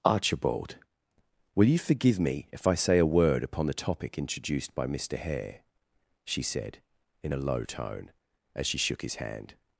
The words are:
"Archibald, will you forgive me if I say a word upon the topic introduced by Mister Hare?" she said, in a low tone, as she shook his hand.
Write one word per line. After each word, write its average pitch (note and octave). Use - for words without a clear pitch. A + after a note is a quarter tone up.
"Archibald, C2+
will G#2
you D#3
forgive B2+
me D2
if -
I F#2
say F2+
a E2+
word D#2
upon D#2
the C#2+
topic -
introduced C#2
by C2
Mister C2+
Hare?" B1+
she -
said, -
in D2+
a C2+
low B1
tone, G1+
as -
she -
shook -
his -
hand. G#1+